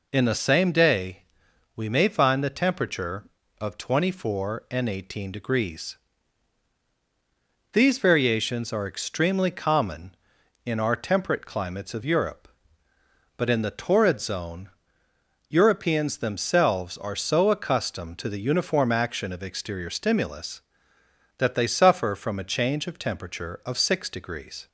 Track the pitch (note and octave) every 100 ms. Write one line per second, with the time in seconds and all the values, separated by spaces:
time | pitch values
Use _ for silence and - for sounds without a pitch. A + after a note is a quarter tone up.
0 | _ C3+ A#2+ G#2 - D3 F#3 D#3+ E3 G#2+
1 | F#2 F#2 _ _ _ _ _ - A2 A#2+
2 | G#3 A3 C3+ C3 C#3 - F#3 F#3 A#2+ -
3 | F2 G2 - _ _ _ G#2+ - - C3
4 | F#3 F3+ A2+ G2 G2 A#2 _ B2+ A#2+ G2
5 | F#2 A2 G2 G2 - C3 G2 D#2 - -
6 | _ _ _ _ _ _ _ _ _ _
7 | _ _ _ _ _ _ _ - C4+ B3
8 | F#3+ D#3+ B2+ A2 - A#2+ A#2 A2 G2 -
9 | - - E3+ F#3+ F#3 - D#3 D#3 G#2 D#2
10 | F2+ _ _ _ _ _ - A2 A2 A#2
11 | - F#3+ F#3 C#3+ - A2 F#2 F2+ G2 A#2
12 | C3 E3 F2 - _ _ _ _ _ _
13 | _ _ _ - A#2 A#2 G#2 - - G3
14 | G#3+ B2 - G2 E2+ E2+ F#2+ _ _ _
15 | _ _ _ _ _ D3+ A3 G3 - D#3
16 | D3+ - A2+ G2 - F3 C#3+ F#2 F2 -
17 | G#2 G2 - D#3 G3+ G3+ - B2 - -
18 | E2 E2+ A2+ G2+ G#2+ E3+ E3 D3+ B2 A#2
19 | A#2+ - G2+ F2+ F#2+ - - F#2+ E2+ -
20 | G#3+ A3+ F#2+ D2 - - _ _ _ _
21 | _ _ _ _ B2+ - A#2 - F#3 F3
22 | A2 G2 - G2 F#2+ - B2 D3 F3 E3
23 | B2 G2 - - E2+ F2 - B2 - F3+
24 | - F#2 - D#2+ - - -